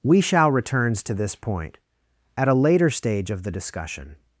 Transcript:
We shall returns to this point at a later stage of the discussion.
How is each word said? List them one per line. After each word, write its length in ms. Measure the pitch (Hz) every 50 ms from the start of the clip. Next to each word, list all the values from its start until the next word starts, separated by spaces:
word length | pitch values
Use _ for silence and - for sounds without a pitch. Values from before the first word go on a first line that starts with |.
| -
We 160 | 120 170 196
shall 300 | 180 - 190 170 156 151
returns 540 | 135 127 113 - 135 127 120 117 113 98 -
to 100 | - 113
this 220 | 95 104 98 -
point 420 | _ - 113 101 87 78 - - _ _ _ _ _ _ _ _ _ _ _ _
at 120 | - 135
a 80 | 135 131
later 340 | 131 135 151 175 180 175 151
stage 400 | - - - 117 107 101 95 95
of 140 | 107 92 90
the 80 | 101
discussion. 640 | 82 92 - - - 90 80 76 - - 69 71 73 _ _ _ _ _